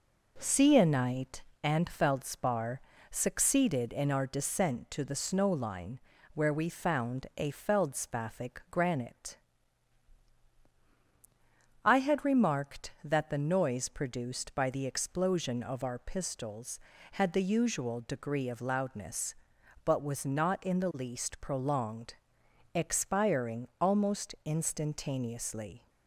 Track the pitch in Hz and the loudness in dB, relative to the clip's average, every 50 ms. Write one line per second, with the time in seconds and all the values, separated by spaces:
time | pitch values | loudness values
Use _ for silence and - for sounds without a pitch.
0 | _ _ _ _ _ _ _ - - - - - 277 294 294 262 185 160 143 131 | _ _ _ _ _ _ _ -10 -4 -2 4 6 6 8 10 8 8 8 4 2
1 | 123 123 127 131 131 _ - - - - _ _ - 147 151 160 170 - - - | 2 0 -2 -4 -6 _ -10 -18 -18 -20 _ _ 0 2 2 2 0 0 0 0
2 | 170 147 139 131 - - - _ - 127 120 113 113 117 127 - - - - - | 2 2 2 0 -4 -10 -8 _ -2 0 0 0 -2 -4 -6 -8 -12 -20 -20 -20
3 | - - - - - 196 - - - - - 277 269 220 151 127 120 113 - 123 | -20 -12 -6 -2 -2 -2 0 2 2 4 4 4 4 4 2 0 0 -2 -2 0
4 | 143 143 139 135 135 131 - 139 - - - - 196 160 123 - - _ - - | 0 2 2 0 0 0 -2 -4 -4 -2 0 0 2 2 0 -2 -6 _ -6 -6
5 | 139 - 139 - - - 185 190 196 202 180 139 120 107 98 90 87 90 123 127 | -4 -4 -4 -4 -2 -2 0 2 2 2 2 0 -2 -4 -6 -8 -8 -10 -12 -12
6 | - - _ - - - - 151 151 151 147 151 160 170 - - - 185 160 135 | -14 -20 _ -20 -20 -12 -2 0 2 2 2 2 -2 -2 -4 -2 -2 0 0 2
7 | 117 120 123 131 - - _ - 156 147 139 - - - 208 202 180 143 131 - | 0 -2 -4 -6 -8 -8 _ -4 -4 -4 -4 -4 0 2 2 2 2 0 -2 -6
8 | - - - 120 113 113 - - 127 123 _ - - _ - 180 170 180 170 131 | -6 -4 -4 -4 -4 -4 -8 -10 -10 -10 _ -16 -18 _ 0 0 2 2 2 0
9 | 120 - - _ - - - _ _ _ _ _ _ _ _ _ _ _ _ _ | -2 -6 -10 _ -16 -16 -16 _ _ _ _ _ _ _ _ _ _ _ _ _
10 | _ - - _ _ _ _ _ _ _ _ _ - - _ _ _ _ _ _ | _ -20 -20 _ _ _ _ _ _ _ _ _ -20 -20 _ _ _ _ _ _
11 | _ _ _ _ - _ _ _ _ _ _ _ _ _ _ - _ 208 240 269 | _ _ _ _ -20 _ _ _ _ _ _ _ _ _ _ 2 _ 6 6 6
12 | 262 285 302 262 - 285 277 254 220 165 147 139 143 - - - - - - _ | 6 2 2 2 2 4 4 6 6 4 4 0 -2 -6 -10 -16 -16 -16 -16 _
13 | - 147 156 151 151 - 151 143 143 151 180 190 175 135 123 127 127 - _ - | -2 0 0 0 2 0 -2 -2 0 2 2 2 2 2 0 -2 -4 -8 _ -6
14 | 147 127 - 127 123 123 127 - - - - - 135 131 127 135 135 127 - - | -6 -4 -4 -6 -6 -6 -6 -8 -10 -6 -2 0 0 0 0 -2 -4 -4 -4 -4
15 | - - - 180 185 185 185 170 - - 120 123 - - 135 127 131 127 123 123 | -6 -4 -2 0 2 2 2 0 0 -2 -4 -4 -4 -4 -4 -4 -4 -4 -6 -6
16 | _ - - 190 175 - - - 120 107 104 110 127 - - - - - - - | _ -6 -6 -4 -4 -4 -6 -8 -8 -8 -8 -10 -10 -12 -12 -12 -14 -20 -20 -20
17 | - - - - 196 180 - 190 190 185 214 226 240 233 - - 131 120 117 120 | -20 -14 0 0 0 2 2 0 2 2 2 2 2 2 0 -2 -4 -4 -4 -4
18 | 113 - 139 - - 143 147 143 131 123 120 107 123 127 131 131 135 127 - 107 | -6 -8 -8 -6 -4 -2 -2 0 -2 -2 -4 -4 -2 -2 0 0 -2 -4 -6 -10
19 | 95 - 120 - - - - - _ _ _ _ _ - - - _ 165 156 - | -12 -8 -6 -6 -6 -6 -8 -14 _ _ _ _ _ -20 -20 -4 _ 2 2 2
20 | 139 147 139 - - 135 135 151 156 175 190 - - 190 180 185 185 180 156 131 | 2 -4 -4 -2 -2 -2 0 2 2 2 0 -2 -2 0 0 0 0 -2 -2 -4
21 | 131 123 120 - - - - - - - 143 131 127 143 147 131 117 107 110 113 | -8 -8 -6 -6 -8 -8 -8 -10 -6 -4 -4 -2 0 0 0 0 0 -2 -6 -10
22 | 117 - - _ _ _ _ _ _ _ _ _ - _ _ 170 156 - - - | -12 -14 -18 _ _ _ _ _ _ _ _ _ -20 _ _ -4 -2 0 -2 -2
23 | - _ 190 196 214 214 170 131 120 117 113 117 123 - _ _ 170 185 202 208 | -2 _ 2 2 4 4 4 2 2 -2 -4 -6 -8 -10 _ _ 2 4 4 4
24 | 208 202 208 - - - - _ _ 156 151 165 160 - - - 156 151 147 - | 2 2 0 -2 -6 -12 -12 _ _ -2 -2 0 0 -2 -2 -2 -4 -4 -4 -4
25 | - 151 135 131 123 117 117 120 - - - 110 107 98 85 123 _ _ _ _ | -6 -4 -4 -2 -4 -4 -6 -6 -8 -6 -6 -8 -10 -10 -12 -18 _ _ _ _
26 | _ | _